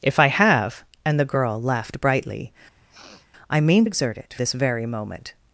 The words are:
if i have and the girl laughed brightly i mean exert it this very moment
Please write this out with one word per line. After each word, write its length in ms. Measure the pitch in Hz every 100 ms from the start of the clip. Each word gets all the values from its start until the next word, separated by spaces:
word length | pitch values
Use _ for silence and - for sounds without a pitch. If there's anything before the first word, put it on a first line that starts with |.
if 140 | 135 156
i 120 | 139
have 540 | - 214 135 104 - - _
and 140 | 156 151
the 100 | 139
girl 320 | 139 123 107
laughed 400 | 123 120 107 -
brightly 500 | 139 135 - 107 - _ - _ _ - - - _ - _
i 80 | 151
mean 260 | 151 196
exert 340 | 220 185 127 107
it 160 | - -
this 160 | 123
very 340 | 127 135 117 117
moment 480 | 113 104 92 - _ _